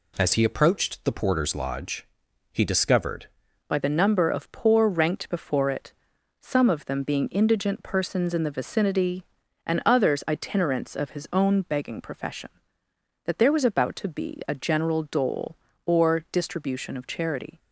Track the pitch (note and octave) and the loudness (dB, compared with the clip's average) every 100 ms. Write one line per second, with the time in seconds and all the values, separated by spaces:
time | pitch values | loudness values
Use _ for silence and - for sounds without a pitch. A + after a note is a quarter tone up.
0 | _ - F#2 - A2 - D#3+ G3+ - - | _ -2 0 4 2 4 2 2 -6 -4
1 | - - G2 E2 D2 D2+ C2 B1+ - - | -4 -2 0 0 -2 -4 -4 -6 -8 -12
2 | _ _ _ _ _ - F#2+ F#2 - B2 | _ _ _ _ _ -2 0 0 2 2
3 | D2+ G1+ - _ _ _ _ D3+ C#3+ D3+ | 2 -10 -16 _ _ _ _ -2 0 2
4 | G3+ G3 E3 - - - A3 A3 A3 E3 | 2 4 2 0 -6 -12 0 2 2 2
5 | D#3+ - - - - C#3+ C#3 C3+ - _ | 0 0 -6 -8 -2 0 0 -2 -8 _
6 | _ _ _ _ - B3+ B3 D#3 - C#3 | _ _ _ _ 0 4 4 2 -2 -4
7 | C#3 C#3+ C#3 G3 G#3+ A3 G3+ G3 - F#3+ | 0 0 0 2 2 2 0 -4 -4 -4
8 | F3+ F#3 F3 E3+ D#3 C#3+ - A3 G3+ F#3+ | -2 -2 0 0 -2 -4 -4 0 2 2
9 | F3+ F#3 - _ _ _ - E3+ - B3 | -2 -4 -12 _ _ _ -4 0 4 4
10 | F#3 C#3+ - D#3 - G3 E3 B2+ - - | 4 2 -2 -6 -2 0 0 0 -2 -6
11 | C#3+ C#3+ C#3+ F#3 G3 G3 F3 D3 C#3+ A2 | -6 -8 -2 2 2 2 0 -4 -4 -10
12 | - - - - - _ _ _ _ _ | -10 -8 -8 -8 -16 _ _ _ _ _
13 | _ _ - - B3 D4+ B3+ E3 B2 - | _ _ -6 2 4 4 2 2 0 -2
14 | F#3 - E2 - - C#3+ - D#3 E3 D#3+ | -8 -6 -8 -8 -8 -6 -2 0 0 -2
15 | D#3 D3+ C3 - - - _ _ - E3+ | -2 -2 0 -2 -6 -10 _ _ 0 4
16 | E3 E3 - F3+ - E3 C#3 C3 - C3+ | 4 2 0 -4 -2 -6 -4 -6 -6 -8
17 | - - E3 C#3+ - - _ | -8 -6 -4 -4 -8 -16 _